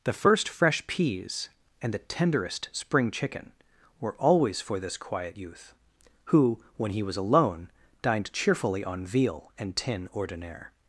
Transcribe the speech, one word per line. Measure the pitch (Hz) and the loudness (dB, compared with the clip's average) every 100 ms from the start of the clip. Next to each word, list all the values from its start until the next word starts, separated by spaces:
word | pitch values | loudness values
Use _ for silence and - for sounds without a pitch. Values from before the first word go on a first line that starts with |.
The | - | -4
first | 113 202 214 - | 2 4 4 0
fresh | - 165 - - | 2 2 2 -6
peas | - 160 92 - - - _ _ _ | -2 0 -2 -8 -10 -12 _ _ _
and | 120 | -6
the | 101 | -6
tenderest | _ - 175 147 87 - - | _ 0 2 2 -2 -8 -10
spring | - - 143 117 | -12 0 2 2
chicken | - 135 - - _ _ _ _ _ | -2 -6 -8 -16 _ _ _ _ _
were | 110 | -8
always | - 139 175 123 92 | 2 4 6 4 0
for | - 98 | -6 -6
this | 92 - | -6 -10
quiet | - 95 87 98 | -8 -6 -8 -10
youth, | 87 - - _ _ _ _ _ - | -14 -14 -20 _ _ _ _ _ 4
who, | 160 123 113 _ - | 6 6 2 _ -4
when | 107 | -2
he | 101 | -2
was | 98 95 | -2 -4
alone, | 98 147 131 82 85 _ _ _ | 4 4 4 -2 -14 _ _ _
dined | 123 110 98 | -2 0 -2
cheerfully | - - 180 113 95 | -2 2 2 0 -2
on | 95 90 92 | -4 -6 -2
veal | 120 123 78 - - | 2 2 -2 -14 -8
and | 101 90 | -6 -4
tin | - 101 92 | -4 -6 -6
ordinaire. | 104 95 85 85 78 - _ | -6 -6 -6 -10 -14 -18 _